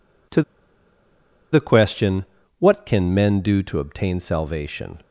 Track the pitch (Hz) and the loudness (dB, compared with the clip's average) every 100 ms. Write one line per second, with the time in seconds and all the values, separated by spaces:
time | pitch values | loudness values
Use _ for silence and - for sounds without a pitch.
0 | _ _ _ - 151 _ _ _ _ _ | _ _ _ -2 -2 _ _ _ _ _
1 | _ _ _ _ _ 156 - 117 104 - | _ _ _ _ _ -2 4 4 4 0
2 | 101 95 - _ _ _ 185 208 - 107 | -2 -2 -6 _ _ _ 2 2 0 0
3 | 90 95 104 101 95 101 92 80 71 - | 2 2 2 2 0 -2 -2 -6 -6 -6
4 | 98 90 - 82 76 80 71 - 50 85 | -4 -4 -4 -4 -4 -6 -8 -12 -14 -14
5 | _ | _